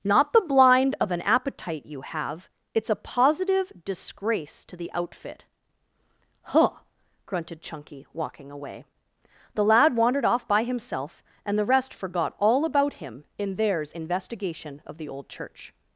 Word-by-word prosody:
"Not 205 +9 +4
the 455 - +8
blind 265 -4 +6
of 195 - 0
an 175 -1 -1
appetite 210 - -1
you 145 -3 -11
have. 155 +3 -6 0.3
It's 225 0 -1
a 215 - +3
positive 370 +9 +1
disgrace 195 -2 -3
to - - -14
the 170 -1 -8
outfit." 175 0 -7 1.0
"Huh!" - - +4 0.5
grunted 170 -3 -6
Chunky, 145 -2 -12
walking 150 -3 -7
away. 145 -1 -11 0.7
The 210 - +2
lad 235 +6 +6
wandered 245 +4 +2
off 240 0 +1
by 210 +2 +3
himself, 220 - -4 0.2
and 205 0 -1
the 210 - +1
rest 265 +1 +2
forgot 180 -3 -3
all 235 +8 +4
about 285 -2 +2
him 145 - -12
in 200 -2 -4
theirs 180 -9 -1
investigation 170 -3 -5
of - - -13
the 155 -3 -9
old 140 0 -10
church. - - -12
200 Hz, 150 wpm, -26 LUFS, 160-255 Hz, 1.0 s, the